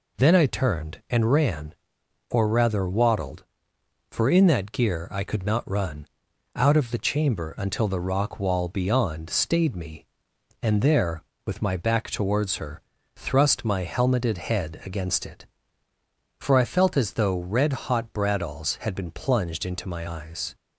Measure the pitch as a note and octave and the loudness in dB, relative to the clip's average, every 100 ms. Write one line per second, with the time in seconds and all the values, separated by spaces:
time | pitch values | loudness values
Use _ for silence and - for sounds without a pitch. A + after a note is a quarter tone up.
0 | _ - C#3+ F3+ D3+ - C3 D#2+ D#2 - | _ 2 6 6 4 2 0 0 -4 -10
1 | _ A#2+ A2+ C#3+ C#3 D#2 D2+ - _ _ | _ 0 4 4 2 -2 -8 -14 _ _
2 | _ _ _ A#2+ G#2+ A2+ A#2+ G#2 F#2 G2 | _ _ _ 0 2 2 2 2 0 2
3 | A#2 G#2+ C#2+ - _ _ _ _ _ _ | 2 2 -4 -10 _ _ _ _ _ _
4 | _ - A#2 F3+ F#3+ A#2+ G2+ - A#2 E2 | _ -2 4 6 6 4 -2 -2 0 0
5 | E2 G2 G2 G2+ F#2+ A2+ - G2 F#2+ D2 | -4 -6 -2 -2 0 -2 -2 -2 -2 -6
6 | D2 _ _ _ _ A2 C3+ D3 A#2+ A2+ | -14 _ _ _ _ 2 4 4 2 -4
7 | - C#3+ D3+ F#2 D#2+ - G2 - G#2+ F#2 | -2 0 0 0 -4 -4 -4 0 0 0
8 | F2+ F#2+ G2+ - F#2+ F2+ F2+ G2 F#2 B2+ | 0 -2 -2 -2 0 2 0 -2 0 2
9 | F#2 D#2+ D#2+ - - E3+ D#3+ F#2+ D2+ D#2 | 0 -4 -6 -4 0 0 0 -2 -8 -12
10 | _ _ _ _ _ _ A2+ G#2 C3 D3+ | _ _ _ _ _ _ 0 2 4 4
11 | F2 E2 _ _ - - G#2 F#2 A2+ A#2 | 2 -4 _ _ -8 -2 -2 -2 0 -2
12 | - - G2 G#2 G#2 - D2+ D2 _ _ | -2 -4 0 0 -2 -6 -8 -12 _ _
13 | _ - - C3 C#3+ - A2+ F#2+ F2 - | _ -14 0 2 2 0 0 -2 -2 0
14 | B2+ B2 A#2+ G2 - A2 D#2+ E2+ G2 F#2 | 2 2 0 -4 -2 -2 -2 -8 -8 -4
15 | F#2 - - - - _ _ _ _ _ | -2 -4 -6 -14 -20 _ _ _ _ _
16 | _ _ _ _ - C3 A#2+ - F#3 D3 | _ _ _ _ 2 2 4 2 2 2
17 | A2 - G#2 F#2 F2+ A2 D3 C3+ - A#2+ | -2 0 0 0 -2 0 0 -2 -2 -2
18 | A#2 G#2+ G2+ G2+ E2 D2 D#2 - A2 F#2+ | -2 -2 0 0 -2 -6 -6 -4 -4 -4
19 | F2+ - - A#2+ F2 D#2 F#2 F2+ F#2+ E2+ | -6 -6 0 0 0 -4 -6 -6 -6 -8
20 | E2+ E2 D#2+ E2 - - _ | -6 -8 -10 -10 -12 -12 _